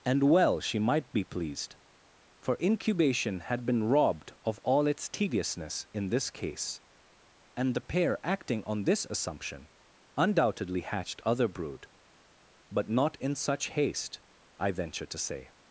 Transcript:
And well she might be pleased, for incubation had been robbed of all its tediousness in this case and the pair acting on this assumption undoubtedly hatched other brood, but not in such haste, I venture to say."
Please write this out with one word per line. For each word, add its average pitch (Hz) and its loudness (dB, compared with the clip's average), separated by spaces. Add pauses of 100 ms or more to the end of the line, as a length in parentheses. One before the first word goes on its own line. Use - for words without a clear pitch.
And 135 4
well 143 6
she 107 -2
might 127 2
be 101 2
pleased, 82 -6 (680)
for 127 0
incubation 160 2
had 123 -4
been 120 2
robbed 110 2 (100)
of 113 -2
all 143 4
its 147 -2
tediousness 95 -2
in 101 -2
this 117 -2
case - -8 (760)
and 127 0
the 123 -2
pair 165 0
acting 139 -2
on 107 -2
this 202 2
assumption 73 -6 (480)
undoubtedly 123 2
hatched - -6
other 120 2
brood, 78 -8 (840)
but 104 0
not 127 2
in 139 -2
such - -2
haste, - -2 (400)
I 101 0
venture 85 -4
to - -10
say." 67 -8 (220)